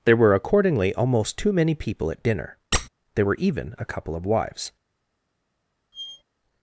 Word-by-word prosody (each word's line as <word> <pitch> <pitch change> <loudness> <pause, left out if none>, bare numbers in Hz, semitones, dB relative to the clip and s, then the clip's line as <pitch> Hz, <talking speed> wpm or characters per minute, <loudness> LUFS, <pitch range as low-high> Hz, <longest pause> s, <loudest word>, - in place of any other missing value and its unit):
There 115 -1 +8
were 110 -4 +7
accordingly 145 - +2
almost 120 -4 0
too 210 - +1
many 165 -3 +2
people 110 -7 -5
at - - -9
dinner; - - -2 0.6
there 105 - +2
were 100 - +1
even 190 +2 -3
a - - -8
couple 80 - -8
of 85 +3 -9
wives. 110 +1 -2
115 Hz, 145 wpm, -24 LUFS, 100-165 Hz, 0.6 s, There